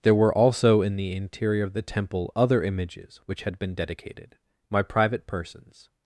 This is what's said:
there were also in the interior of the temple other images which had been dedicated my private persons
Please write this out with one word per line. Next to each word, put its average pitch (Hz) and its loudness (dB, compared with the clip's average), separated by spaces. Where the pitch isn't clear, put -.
there 110 6
were 107 4
also 117 4
in 98 -2
the 95 -4
interior 104 -4
of 98 -6
the 110 -6
temple 98 -4
other 120 2
images 92 -6
which - -8
had 92 -8
been 92 -6
dedicated - -10
my 101 0
private 110 0
persons - -12